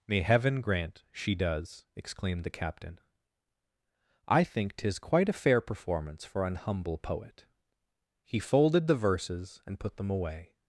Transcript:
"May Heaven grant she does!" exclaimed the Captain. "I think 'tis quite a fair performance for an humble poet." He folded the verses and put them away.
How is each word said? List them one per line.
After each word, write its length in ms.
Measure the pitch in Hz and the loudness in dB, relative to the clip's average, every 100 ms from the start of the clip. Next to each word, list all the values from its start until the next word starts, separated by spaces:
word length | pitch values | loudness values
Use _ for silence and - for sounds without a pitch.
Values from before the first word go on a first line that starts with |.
| - | 0
"May 140 | 101 | 0
Heaven 400 | 87 117 131 135 | 4 4 4 0
grant 420 | 104 90 82 - _ | 0 -2 -2 -10 _
she 240 | - - | -6 -2
does!" 500 | 92 87 78 87 - _ | 0 0 -2 -6 -16 _
exclaimed 480 | - - - 95 87 | -16 -14 -8 -6 -4
the 60 | 85 | -6
Captain. 500 | - 85 - 82 85 _ _ _ _ _ _ _ _ _ _ _ _ - | -6 -8 -8 -16 -16 _ _ _ _ _ _ _ _ _ _ _ _ 2
"I 160 | 139 | 4
think 320 | 180 - 101 | 4 0 -2
'tis 220 | - 104 95 | -2 -4 -4
quite 320 | - - - | 2 2 2
a 100 | - | 2
fair 220 | 143 123 | 4 4
performance 640 | - 107 - 85 76 78 | 2 -8 -2 -2 -2 -12
for 200 | - 98 | -8 -2
an 100 | 92 | -2
humble 420 | 90 - 98 85 80 | -2 -4 -4 -4 -6
poet." 480 | - 82 - - _ _ _ _ _ _ _ _ | -4 -6 -8 -20 _ _ _ _ _ _ _ _
He 160 | _ 113 | _ -4
folded 480 | - 135 156 170 160 | 2 4 6 4 2
the 80 | 139 | 2
verses 640 | 104 90 - 90 95 - - | 4 0 -2 -8 -8 -14 -12
and 140 | 98 | -8
put 180 | 107 - | -8 -6
them 120 | 101 | -4
away. 460 | 98 87 80 85 _ | -2 -2 -6 -16 _